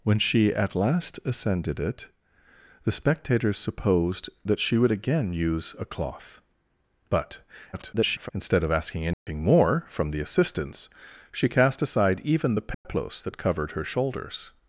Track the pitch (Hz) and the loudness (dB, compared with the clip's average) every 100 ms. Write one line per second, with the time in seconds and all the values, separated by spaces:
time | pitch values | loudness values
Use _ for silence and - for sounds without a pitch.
0 | 110 104 - 117 104 - 101 90 104 170 | 4 2 4 4 4 2 0 2 2 2
1 | - - - 123 110 90 85 71 78 - | -2 -6 -4 -2 0 0 -2 -2 -4 -4
2 | - _ _ _ _ - - _ - - | -14 _ _ _ _ -20 -20 _ -4 0
3 | - 156 - 120 110 101 - - 107 90 | 0 0 2 2 2 0 -4 -2 4 4
4 | 85 92 - _ 101 104 - 117 120 104 | 4 -2 -10 _ -2 0 2 4 4 2
5 | 123 156 101 85 82 80 - - - - | 0 0 0 0 0 0 -4 -10 -10 -6
6 | 71 - - - _ _ _ _ _ _ | -6 -6 -16 -20 _ _ _ _ _ _
7 | _ 95 - - _ - - - - 107 | _ -2 -2 -14 _ -20 -16 -14 -6 -2
8 | 110 - - 98 - 90 80 80 - 85 | 0 -2 -6 -8 2 2 4 0 -2 -4
9 | 80 87 - 76 85 165 85 160 - - | -2 -4 -6 -2 4 6 6 2 -2 -4
10 | - 76 76 - 180 - 69 - - - | -2 -2 0 0 2 0 -6 -10 -14 -18
11 | - - - - 123 - 131 - 143 120 | -20 -20 -14 -2 0 4 2 2 -2 2
12 | 98 95 147 156 135 107 - 101 - 82 | 2 2 0 0 2 -2 -4 -14 -6 -6
13 | 53 - 95 - 98 80 78 82 76 123 | -4 -8 -8 -2 -2 0 -4 -4 -4 -4
14 | 135 123 - - - _ | -4 -6 -8 -10 -12 _